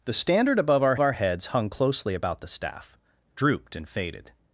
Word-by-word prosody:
The 120 - -3
standard 225 - +4
above 145 -2 +4
our 135 -1 +4
our 140 -1 +4
heads 95 -7 -2
hung 120 -5 -1
closely 130 -3 -1
about 90 - -4
the - - -15
staff, - - -7 0.4
drooped - - 0
and 80 -1 -11
faded. 85 -1 -8
125 Hz, 185 wpm, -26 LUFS, 95-140 Hz, 0.4 s, standard